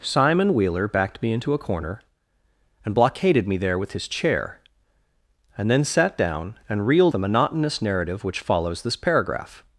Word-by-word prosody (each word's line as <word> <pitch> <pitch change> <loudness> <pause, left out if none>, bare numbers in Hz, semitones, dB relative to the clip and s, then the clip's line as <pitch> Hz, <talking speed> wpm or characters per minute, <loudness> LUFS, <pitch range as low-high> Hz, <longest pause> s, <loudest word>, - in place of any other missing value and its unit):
Simon 170 +9 +3
Wheeler 95 0 +1
backed 95 -1 -2
me 115 -1 -1
into 120 +5 -2
a 145 - +1
corner 85 - -6 0.8
and 105 - -4
blockaded 130 - +3
me 95 -1 -1
there 90 -1 -1
with 100 - -6
his - - -6
chair, - - -2 1.0
and 100 +3 -2
then 135 +4 +4
sat 165 +6 +2
down 85 +6 -3
and 105 +1 -2
reeled 170 +3 +6
the 150 - -1
monotonous 150 +10 0
narrative 95 -2 -3
which 95 -1 -4
follows 85 0 -2
this 120 0 -2
paragraph. - - -1
105 Hz, 165 wpm, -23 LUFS, 95-145 Hz, 1.0 s, reeled